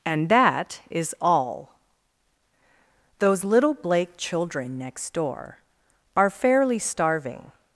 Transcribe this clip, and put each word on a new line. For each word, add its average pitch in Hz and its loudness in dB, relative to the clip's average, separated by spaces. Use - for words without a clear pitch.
And 160 -2
that 190 2
is 165 -6
all. 147 0
Those 196 2
little 247 2
Blake 175 -2
children 151 -6
next - -12
door - -6
are 196 4
fairly 254 2
starving. 160 -4